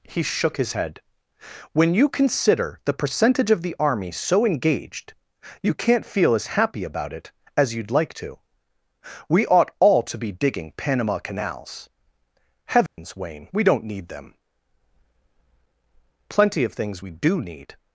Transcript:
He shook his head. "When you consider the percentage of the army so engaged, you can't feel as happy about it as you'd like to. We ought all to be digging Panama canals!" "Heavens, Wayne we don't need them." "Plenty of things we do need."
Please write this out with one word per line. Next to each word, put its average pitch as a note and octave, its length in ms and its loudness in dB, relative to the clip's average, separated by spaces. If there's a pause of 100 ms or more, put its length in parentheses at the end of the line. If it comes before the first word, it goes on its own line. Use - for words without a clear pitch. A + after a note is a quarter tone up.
He E3+ 140 -4
shook - 340 -2
his B2+ 160 -2
head. E2+ 300 -4 (720)
"When E3 200 4
you A#3 140 6
consider C3+ 760 0
the C#3+ 80 0
percentage A3 580 2
of F3 120 2
the F3 180 -6
army A2 320 0
so G#3 320 0
engaged, D3+ 680 -2 (480)
you G3+ 120 0
can't - 320 2
feel D#3 300 2
as - 200 -4
happy A2+ 300 -2
about D2+ 260 -6
it D#2+ 220 -12 (240)
as A#2+ 180 2
you'd G#2+ 160 -6
like D3+ 220 0
to. C#2+ 260 -12 (880)
We F#3+ 200 4
ought - 340 4
all F3 220 6
to - 140 -8
be G#2 140 -6
digging F2+ 460 -4
Panama A#2 420 -2
canals!" F#2+ 720 -10 (760)
"Heavens, - 500 -2
Wayne D#2+ 340 -10
we G#3 120 0
don't C3+ 220 4
need G2 220 -8
them." C#2+ 280 -14 (1900)
"Plenty G#3 340 2
of A2 120 -2
things G2 300 -8
we F#2+ 100 -10
do D#3 280 -2
need." E2 380 -12 (180)